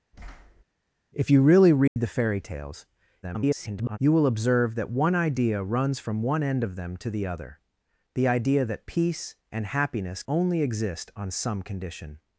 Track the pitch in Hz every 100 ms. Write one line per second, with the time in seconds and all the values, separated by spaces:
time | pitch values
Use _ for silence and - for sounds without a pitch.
0 | _ - - - - _ _ _ _ _
1 | _ - 135 139 139 185 185 139 135 117
2 | 113 - 113 101 - 71 71 73 - _
3 | _ _ 90 92 139 - - 98 117 107
4 | 139 160 143 107 117 123 120 113 92 120
5 | 160 180 165 127 117 104 95 120 139 135
6 | - 107 117 156 143 135 110 92 87 90
7 | 120 104 95 85 67 65 _ _ _ _
8 | _ - 127 123 117 139 117 107 - -
9 | 170 160 - - _ 113 104 143 143 113
10 | 92 95 - 156 180 170 143 107 107 85
11 | - - 98 - 117 101 90 98 87 -
12 | 78 73 _